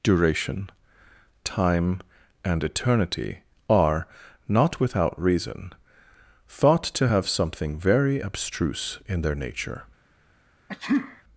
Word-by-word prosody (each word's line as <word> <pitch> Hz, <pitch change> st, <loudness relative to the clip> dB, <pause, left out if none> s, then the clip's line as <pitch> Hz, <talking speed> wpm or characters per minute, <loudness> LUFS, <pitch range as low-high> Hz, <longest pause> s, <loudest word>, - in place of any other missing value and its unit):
Duration, 95 Hz, +1 st, +2 dB, 0.7 s
time, 90 Hz, 0 st, +1 dB, 0.4 s
and 85 Hz, -5 st, -1 dB
eternity, 120 Hz, -8 st, 0 dB, 0.3 s
are, 75 Hz, +1 st, +4 dB, 0.4 s
not -, -, +3 dB
without -, -, 0 dB
reason, 90 Hz, -1 st, -1 dB, 0.7 s
thought 155 Hz, +4 st, +4 dB
to 130 Hz, -, +1 dB
have 95 Hz, -5 st, +2 dB
something 80 Hz, -5 st, -1 dB
very 135 Hz, -, +3 dB
abstruse 100 Hz, -, -4 dB
in 90 Hz, -3 st, -3 dB
their 75 Hz, -2 st, -1 dB
nature. 65 Hz, -3 st, -7 dB
90 Hz, 90 wpm, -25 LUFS, 80-100 Hz, 0.7 s, are